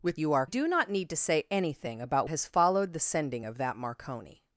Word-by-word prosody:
With 175 -1 -1
you 155 -1 +1
are 135 -2 +4
do 265 - -1
not 335 - +3
need 190 -4 -2
to 165 - -5
say 155 0 +2
anything 150 - -3
about 135 +3 +1
has 155 -2 -1
followed 180 +1 +3
the 160 - -6
sending 135 -8 -1
of 110 +2 -10
that 130 -4 -2
Marconi." 120 0 -10
155 Hz, 225 wpm, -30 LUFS, 130-180 Hz, -, are